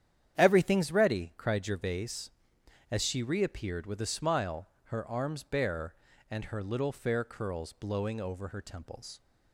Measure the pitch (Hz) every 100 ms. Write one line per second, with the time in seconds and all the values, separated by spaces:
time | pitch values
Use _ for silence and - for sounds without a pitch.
0 | _ _ _ - 185 190 - 196 151 180
1 | 214 101 85 - - 107 98 95 92 90
2 | 113 - - _ _ _ - - _ 104
3 | - 131 117 185 190 - 101 87 87 104
4 | 110 - 156 160 95 80 98 _ - 113
5 | - 117 139 151 - 139 117 82 80 -
6 | - - _ 110 107 110 98 120 139 -
7 | 123 117 117 - 104 87 82 - 104 104
8 | 104 113 92 92 98 104 - 90 82 -
9 | - - _ _ _